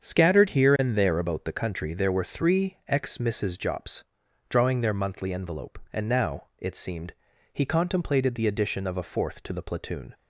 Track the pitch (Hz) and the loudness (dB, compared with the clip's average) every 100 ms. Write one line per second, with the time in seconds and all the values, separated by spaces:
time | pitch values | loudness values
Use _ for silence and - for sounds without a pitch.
0 | - - 165 202 202 139 135 139 131 104 | 0 4 6 6 6 4 4 4 2 4
1 | 95 82 85 80 85 - 113 98 78 87 | 4 4 0 -2 -4 -4 -4 -4 -6 0
2 | 98 92 90 - 165 190 190 _ - 139 | 0 2 -2 0 2 2 0 _ -4 -4
3 | - - 120 - 98 87 92 76 - - | -2 -2 -2 0 -4 -2 -4 -4 -8 -12
4 | _ _ _ _ _ 123 127 127 117 98 | _ _ _ _ _ 2 4 2 0 0
5 | 98 92 95 92 87 78 62 - - - | -2 -2 -4 -4 -4 -6 -8 -12 -8 -6
6 | 107 123 95 69 - _ 95 - - 85 | 0 0 0 -4 -12 _ -6 -4 -6 -6
7 | 85 _ _ _ _ - 139 165 175 180 | -10 _ _ _ _ -4 0 2 2 -2
8 | - 139 127 117 110 101 101 - 95 90 | 0 0 0 0 0 0 -2 -2 -2 -4
9 | - - 80 - - 85 - 85 - 82 | -4 -2 -2 -4 -8 -8 -4 -6 -6 -8
10 | 58 - | -8 -16